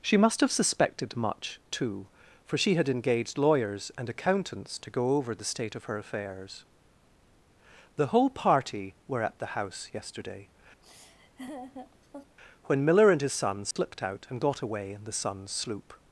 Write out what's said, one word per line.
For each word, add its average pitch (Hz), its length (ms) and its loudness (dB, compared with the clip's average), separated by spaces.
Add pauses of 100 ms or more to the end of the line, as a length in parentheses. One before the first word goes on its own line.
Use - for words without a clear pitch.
She - 160 4
must 214 240 6
have 277 100 4
suspected - 640 0
much, - 440 -4 (100)
too, 98 380 -6 (380)
for - 120 -2
she 190 180 4
had 151 140 2
engaged 120 480 0
lawyers 131 600 2
and 117 120 -6
accountants 180 720 -4
to - 100 -14
go 123 220 0
over 127 240 0
the 107 100 -14
state - 300 -6
of 110 100 -12
her 110 120 -4
affairs. 98 680 -8 (1300)
The 147 100 2
whole 254 240 4
party 131 640 2 (120)
were 127 140 0
at - 160 -2
the - 200 -6
house 101 360 -6
yesterday, 98 540 -12 (2250)
when 139 200 2
Miller 196 240 8
and 165 120 6
his 139 120 -2
son 101 340 -2
slipped - 380 -4
out 95 260 -6
and 123 120 -6
got 143 200 0
away 104 300 -6
in 104 140 -12
the 110 80 -8
son's 98 400 -6
sloop. - 400 -8 (200)